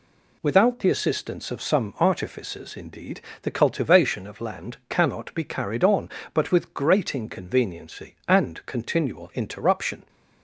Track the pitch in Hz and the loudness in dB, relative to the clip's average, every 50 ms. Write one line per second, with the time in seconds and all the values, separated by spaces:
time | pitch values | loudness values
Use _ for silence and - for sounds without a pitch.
0 | _ _ _ _ _ _ _ _ - 147 139 190 220 247 247 - - 185 139 - | _ _ _ _ _ _ _ _ -4 4 6 6 6 6 2 2 0 0 2 2
1 | - 165 127 - - - 101 90 - - 120 120 - - - 139 113 101 - - | 0 -2 -2 -2 -6 -8 -8 -8 -8 -8 -8 -8 -2 0 2 2 2 -2 0 2
2 | 165 190 175 - 107 92 - - - - - - - - - - 85 80 - - | 2 2 2 0 -4 -8 -8 -12 -10 -10 -10 -10 -12 -12 -12 -12 -12 -12 -12 -12
3 | - - 175 - - - - - - - - - 156 131 - - 127 120 170 190 | -10 -10 -10 -10 -12 -18 -20 -8 -8 -6 2 4 4 4 4 -2 4 6 6 6
4 | 143 - - 104 95 104 101 - 117 113 110 117 85 110 123 _ _ _ - - | 6 4 -2 -6 -8 -12 -8 -8 -8 -8 -8 -8 -10 -10 -10 _ _ _ 0 2
5 | 175 135 92 101 120 - _ 165 151 _ - - 120 101 110 120 165 202 208 143 | 2 2 0 -4 -8 -6 _ -6 -6 _ -4 -4 -4 -2 0 2 4 4 4 2
6 | 92 - - - - - _ 156 147 - 180 175 - _ _ - 139 151 185 214 | 0 -6 -12 -14 -14 -2 _ 0 2 4 2 2 2 _ _ -2 4 4 4 4
7 | 202 - - 131 110 - - - 92 90 110 131 120 98 85 82 82 82 - - | 2 -4 -4 -4 -6 -6 -8 -10 -6 2 2 2 2 2 -4 -10 -12 -14 -12 -14
8 | - - _ _ _ - 185 196 156 87 80 - _ - - 123 110 - - 170 | -14 -14 _ _ _ 4 4 4 4 0 -6 -10 _ -6 -6 -6 -4 0 0 0
9 | 160 120 85 80 85 - - - 110 - - 98 113 170 190 - - - - - | 0 0 -4 -6 -12 -8 -4 -6 -4 -4 -6 0 2 2 2 2 -2 -8 -8 -8
10 | - _ _ _ _ _ _ _ | -14 _ _ _ _ _ _ _